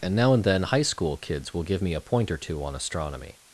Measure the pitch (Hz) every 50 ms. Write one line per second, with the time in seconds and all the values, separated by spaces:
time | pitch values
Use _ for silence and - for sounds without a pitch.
0 | 101 92 95 110 120 131 131 120 95 104 95 92 92 - 127 139 151 - - -
1 | 92 78 73 - - - 80 71 67 - - 87 80 87 98 87 95 90 82 78
2 | - - - 120 110 - - - - - 82 73 71 73 69 67 - - - 87
3 | 78 73 69 64 65 - - _ _ _